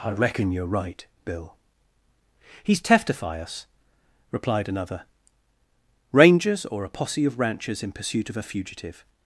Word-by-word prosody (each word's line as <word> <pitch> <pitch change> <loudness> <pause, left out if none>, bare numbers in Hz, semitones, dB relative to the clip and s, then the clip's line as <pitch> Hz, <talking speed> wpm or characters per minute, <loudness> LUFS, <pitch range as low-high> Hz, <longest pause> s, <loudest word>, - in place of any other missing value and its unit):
"I 115 - -3
reckon 115 -2 0
you're 90 +1 -4
right, 95 -4 -5 0.2
Bill. 85 -2 -9 1.1
He's 205 -4 +2
teftify 215 - +2
us," 80 - -11 0.6
replied 105 -1 -2
another. 95 -2 -6 1.1
Rangers 175 +7 +7
or 105 -3 -7
a 95 - -9
posse 150 - -2
of 130 -3 -2
ranchers 110 -3 -3
in 100 - -6
pursuit 105 +3 -4
of 120 - -9
a 110 - -5
fugitive! 100 -3 -10
105 Hz, 135 wpm, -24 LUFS, 95-130 Hz, 1.1 s, Rangers